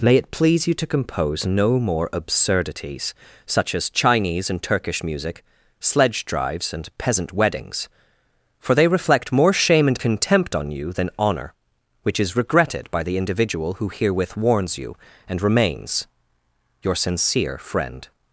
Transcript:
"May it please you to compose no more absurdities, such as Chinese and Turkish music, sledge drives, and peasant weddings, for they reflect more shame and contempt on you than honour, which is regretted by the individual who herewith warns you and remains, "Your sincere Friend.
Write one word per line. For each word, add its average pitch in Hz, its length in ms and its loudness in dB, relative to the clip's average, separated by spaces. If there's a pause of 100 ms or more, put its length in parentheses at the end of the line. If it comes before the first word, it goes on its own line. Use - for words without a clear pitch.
"May 120 120 8
it - 160 2
please 160 360 2
you 170 60 0
to 165 140 -4
compose 82 580 -2
no 101 320 4
more 85 340 0
absurdities, 82 1000 -2 (320)
such - 300 -2
as 85 160 -4
Chinese 98 580 2
and 92 120 -2
Turkish - 420 -2
music, 80 420 -6 (340)
sledge - 460 0
drives, 73 480 -4
and 80 240 -10
peasant 95 340 -2
weddings, 98 560 -2 (720)
for - 140 0
they 151 140 6
reflect 165 440 2
more 151 220 4
shame 160 340 4
and 127 120 2
contempt 143 560 0
on 73 160 -2
you 73 200 -6
than 92 280 -2
honour, 95 340 -2 (480)
which - 180 -2
is 95 160 0
regretted 156 540 0
by 82 140 -2
the 90 140 -2
individual 92 560 -2
who 98 180 -6
herewith 92 480 -2
warns 107 400 0
you 64 180 -10 (320)
and 92 140 -4
remains, 101 640 0 (760)
"Your 95 140 0
sincere 85 600 -2
Friend. 64 500 -6 (260)